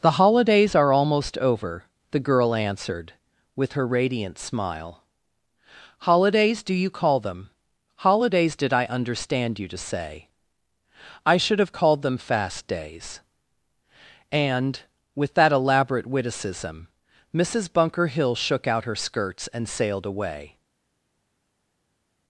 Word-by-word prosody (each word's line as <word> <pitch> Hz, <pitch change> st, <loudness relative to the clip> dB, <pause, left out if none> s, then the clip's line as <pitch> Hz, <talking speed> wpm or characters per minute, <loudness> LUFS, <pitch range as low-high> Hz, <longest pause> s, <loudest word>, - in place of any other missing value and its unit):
"The 165 Hz, -, +6 dB
holidays 210 Hz, +1 st, +5 dB
are 145 Hz, -2 st, +5 dB
almost 145 Hz, +1 st, +1 dB
over," 95 Hz, -9 st, -2 dB, 0.3 s
the 150 Hz, -, -1 dB
girl 125 Hz, -4 st, +2 dB
answered, 100 Hz, -6 st, -5 dB, 0.4 s
with 135 Hz, -1 st, -3 dB
her 135 Hz, -2 st, -1 dB
radiant 125 Hz, -, -2 dB
smile. 85 Hz, -3 st, -7 dB, 1.0 s
"Holidays 210 Hz, +5 st, +4 dB
do 190 Hz, -3 st, -3 dB
you 185 Hz, +1 st, 0 dB
call 150 Hz, -7 st, +1 dB
them? 100 Hz, -3 st, -10 dB, 0.5 s
Holidays 190 Hz, -6 st, +3 dB
did 140 Hz, -2 st, -2 dB
I 125 Hz, -1 st, +3 dB
understand 120 Hz, -1 st, -4 dB
you 100 Hz, -, -7 dB
to -, -, -12 dB
say? -, -, -9 dB, 0.9 s
I 170 Hz, -, +5 dB
should 210 Hz, +3 st, +2 dB
have 200 Hz, -4 st, +1 dB
called 155 Hz, -4 st, +3 dB
them 135 Hz, -3 st, -2 dB
fast -, -, -4 dB
days." 80 Hz, +1 st, -9 dB, 1.1 s
And, 135 Hz, -2 st, -1 dB, 0.3 s
with 145 Hz, -1 st, -3 dB
that 155 Hz, -3 st, +7 dB
elaborate 135 Hz, -3 st, +2 dB
witticism, 105 Hz, -10 st, -6 dB, 0.4 s
Missus 175 Hz, +4 st, -1 dB
Bunker 170 Hz, +1 st, +2 dB
Hill 135 Hz, -6 st, -1 dB
shook 130 Hz, -, -1 dB
out 115 Hz, 0 st, 0 dB
her 110 Hz, -3 st, -6 dB
skirts 95 Hz, -2 st, -5 dB
and 115 Hz, -1 st, -7 dB
sailed 100 Hz, -2 st, -3 dB
away. 100 Hz, -8 st, -8 dB
130 Hz, 125 wpm, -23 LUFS, 110-165 Hz, 1.1 s, that